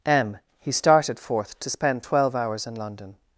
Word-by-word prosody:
M. 135 -9 +2 0.2
he 140 - -7
started 155 +2 +4
forth 110 -5 -5
to - - -7
spend 135 -3 -1
twelve 135 -1 +1
hours 110 -3 -3
in 115 - -11
London. 105 -2 -12
120 Hz, 180 wpm, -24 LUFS, 105-140 Hz, 0.2 s, started